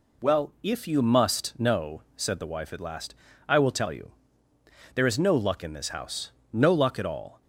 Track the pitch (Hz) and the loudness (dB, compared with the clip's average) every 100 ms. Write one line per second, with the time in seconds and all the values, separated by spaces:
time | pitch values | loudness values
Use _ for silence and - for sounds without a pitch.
0 | _ _ 131 151 143 _ 185 240 - 151 | _ _ 2 2 0 _ -4 -4 0 2
1 | 117 123 107 - - - 120 104 78 82 | 6 6 4 0 -6 -2 2 2 -2 -10
2 | _ - - 90 80 80 78 87 85 80 | _ -8 -6 -4 -6 -8 -8 -10 -10 -10
3 | - - - - - 147 135 - 104 65 | -12 -18 -20 -20 0 2 2 0 -6 -6
4 | 50 _ _ _ _ _ _ _ - - | -14 _ _ _ _ _ _ _ -8 0
5 | 127 113 196 151 98 90 80 76 - 80 | 2 2 2 2 2 -4 -8 -10 -10 -10
6 | 64 - - _ _ 110 151 175 131 - | -10 -10 -12 _ _ 2 4 4 0 0
7 | 95 71 50 - | -6 -6 -12 -18